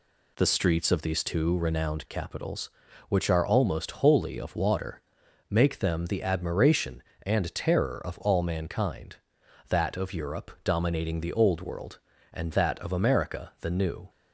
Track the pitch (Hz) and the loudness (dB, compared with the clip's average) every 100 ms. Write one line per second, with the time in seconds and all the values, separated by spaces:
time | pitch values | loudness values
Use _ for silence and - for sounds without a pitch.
0 | _ _ _ - 92 - 92 82 - 87 | _ _ _ -2 0 2 2 2 2 0
1 | 80 80 - 82 80 87 82 80 80 78 | 0 -4 -2 0 0 0 0 0 -2 -4
2 | - 87 - - 95 92 - _ _ - | -6 -8 -8 -8 -8 -8 -10 _ _ -20
3 | - 98 - 90 87 113 117 80 - - | 0 0 4 2 6 4 4 0 -4 2
4 | 143 143 78 60 - - 98 101 - - | 4 4 0 -6 -8 -2 0 0 -4 -12
5 | _ _ _ _ _ 101 139 - 92 82 | _ _ _ _ _ 4 4 2 0 0
6 | 85 98 95 92 85 87 135 156 - 62 | -2 -2 -2 -2 0 4 4 4 -2 -10
7 | _ _ - 110 82 - - 165 67 64 | _ _ -2 0 0 -2 0 0 0 -4
8 | 92 - - 90 87 80 80 - 98 - | -8 -4 0 2 0 -2 -4 -4 -4 -4
9 | 80 - _ _ _ - _ 90 80 - | -14 -18 _ _ _ -20 _ 0 0 -2
10 | 95 85 73 78 - - - 85 85 82 | -4 -4 -4 -6 -10 -6 0 2 2 0
11 | 80 80 85 - 107 80 - - - - | -2 -2 -2 2 4 2 -4 -8 -10 -14
12 | _ _ _ - 82 87 82 - 87 90 | _ _ _ -6 0 2 2 -2 -4 0
13 | 110 120 73 - 71 _ 85 87 92 64 | 2 2 0 -6 -12 _ -4 0 0 -2
14 | 92 _ _ | -14 _ _